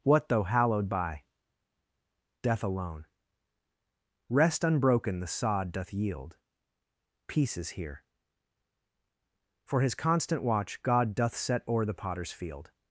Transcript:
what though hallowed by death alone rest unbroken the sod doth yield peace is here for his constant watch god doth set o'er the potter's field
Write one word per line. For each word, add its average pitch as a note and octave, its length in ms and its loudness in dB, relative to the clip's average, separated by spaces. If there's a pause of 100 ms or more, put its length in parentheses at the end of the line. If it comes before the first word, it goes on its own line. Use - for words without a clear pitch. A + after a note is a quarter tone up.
what D3 260 4
though A2 140 4
hallowed G#2+ 460 2
by E2+ 340 -2 (1160)
death A#2 220 0
alone F2+ 420 -4 (1200)
rest D3+ 340 4
unbroken B2+ 560 4
the F2+ 80 -6
sod G2 440 -2
doth F2+ 220 -6
yield F2+ 440 -4 (880)
peace C#3+ 280 0
is F2 160 -6
here D2+ 320 -10 (1600)
for C3 180 0
his C3 120 2
constant E3 480 0
watch G#2+ 400 -2
god B2 320 2
doth A#2 220 -2
set - 320 -2
o'er A2+ 180 0
the G#2 80 -2
potter's F2+ 380 -6
field D2+ 400 -10 (180)